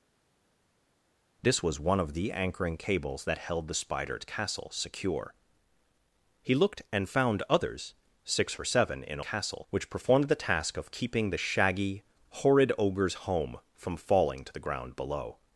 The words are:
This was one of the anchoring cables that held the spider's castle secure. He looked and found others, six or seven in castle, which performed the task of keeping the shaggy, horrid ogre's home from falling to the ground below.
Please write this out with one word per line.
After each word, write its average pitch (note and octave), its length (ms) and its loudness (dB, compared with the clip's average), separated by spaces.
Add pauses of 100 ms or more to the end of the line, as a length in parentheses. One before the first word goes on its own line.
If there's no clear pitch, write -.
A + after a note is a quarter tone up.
(1400)
This - 200 2
was D2+ 180 0
one F#2 200 4
of D#2 120 -2
the E2+ 200 -2
anchoring F2+ 440 -2
cables D2 480 -2
that D#2+ 140 0
held E2 300 -4
the E2+ 60 -4
spider's C#2 500 -4
castle - 480 -6
secure. - 640 -4 (1080)
He B2+ 120 2
looked E3+ 280 2 (100)
and G2 160 0
found A#2+ 400 2
others, - 460 0 (300)
six - 340 -2
or - 60 -8
seven D2 400 0
in D2 160 -8
castle, - 520 -6
which - 200 -4
performed C#3 380 4
the D3+ 60 4
task - 420 0
of - 140 -8
keeping A2+ 400 -2
the E2 60 -2
shaggy, G2 680 0 (260)
horrid C#3 500 6
ogre's G2 360 2
home D2 420 -2 (180)
from F2+ 220 -6
falling D2 480 2
to - 80 -16
the D2+ 60 -12
ground C2 380 -6
below. C2+ 400 -6 (180)